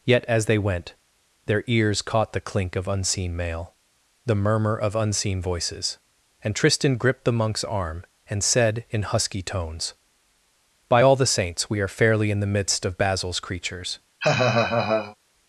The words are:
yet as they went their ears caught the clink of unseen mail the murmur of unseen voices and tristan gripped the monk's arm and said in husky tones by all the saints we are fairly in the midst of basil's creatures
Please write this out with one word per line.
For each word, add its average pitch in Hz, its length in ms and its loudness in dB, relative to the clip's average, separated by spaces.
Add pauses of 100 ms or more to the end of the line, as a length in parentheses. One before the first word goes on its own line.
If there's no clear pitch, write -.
yet 120 200 4
as 107 200 2
they 110 120 4
went 95 380 -2 (500)
their 104 220 2
ears 110 340 2
caught - 320 0
the - 80 -4
clink 95 340 -4
of 92 120 -2
unseen 95 480 -4
mail 85 380 -6 (520)
the 113 100 2
murmur 107 400 2
of 107 200 -4
unseen 104 460 -2
voices 87 560 -6 (440)
and 110 140 -4
tristan 143 420 2
gripped 123 280 0
the 131 60 2
monk's 110 320 -2
arm 85 400 -6 (260)
and 104 140 -2
said 113 460 2
in 107 140 -2
husky - 380 -2
tones 82 520 -6 (960)
by 123 160 6
all 135 140 8
the 127 120 2
saints - 420 -2
we 104 120 0
are 98 60 0
fairly 107 440 2
in 101 80 0
the 104 80 0
midst 101 380 0
of 92 120 -4
basil's 95 420 0
creatures - 600 -8 (1500)